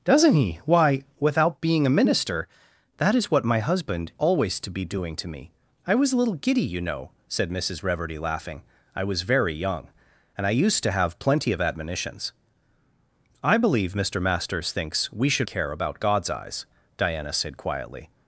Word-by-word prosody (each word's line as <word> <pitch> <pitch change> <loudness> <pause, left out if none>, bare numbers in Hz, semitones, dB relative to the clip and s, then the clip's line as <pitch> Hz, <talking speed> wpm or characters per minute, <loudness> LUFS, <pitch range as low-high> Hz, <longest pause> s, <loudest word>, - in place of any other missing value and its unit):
"Doesn't 305 +4 +7
he? 95 - +2
Why, 155 -4 +5 0.2
without 155 +3 +2
being 165 -2 +3
a 135 +1 +4
minister, - - +2 0.5
that - - +3
is 240 -5 +2
what 145 -6 +3
my 115 -1 +3
husband 110 - -2
always 155 - +2
to - - -7
be 95 +1 -5
doing 90 -3 -6
to 85 - -6
me. 75 -5 -12 0.3
I 190 - +3
was 270 +3 +3
a 255 - +2
little 240 -4 +2
giddy, 255 - +1
you 90 -1 -5
know," 85 -1 -6 0.2
said - - -1
Missus 90 -2 -3
Reverdy, 85 -4 -3
laughing; 80 0 -5 0.3
"I 95 - -3
was 95 -3 -1
very 100 -6 +2
young; 85 -2 -4 0.5
and 100 - -2
I 115 - +3
used 215 -1 +3
to - - +1
have 90 -3 0
plenty 140 +2 +2
of - - -2
admonitions." 80 +3 -4 1.1
"I 210 - +5
believe 110 - +2
Mister 100 -1 -1
Masters 90 -1 -1
thinks 75 - -1
we 130 +7 +1
should - - +2
care - - -3
about - - -4
God's 105 -3 +1
eyes," - - -7 0.3
Diana 75 -3 -2
said - - -1
quietly. - - -7
100 Hz, 180 wpm, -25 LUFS, -, 1.1 s, Doesn't